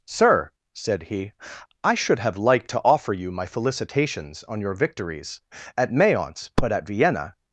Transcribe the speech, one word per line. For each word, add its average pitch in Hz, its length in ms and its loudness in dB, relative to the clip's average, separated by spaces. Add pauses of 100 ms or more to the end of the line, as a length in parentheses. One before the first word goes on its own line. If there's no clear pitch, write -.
"Sir," 170 420 4 (240)
said 98 300 -2
he, 98 280 -6 (520)
"I 220 100 4
should - 240 2
have 107 180 -2
liked 123 360 2
to 123 120 -2
offer 135 300 4
you 90 180 -4
my 90 140 -6
felicitations 117 1000 -4
on 110 140 -8
your 101 140 -4
victories, 87 680 -6 (360)
at 127 140 0
Mayence, 120 640 2
but 117 160 2
at 85 180 -2
Vienna." 104 480 0 (180)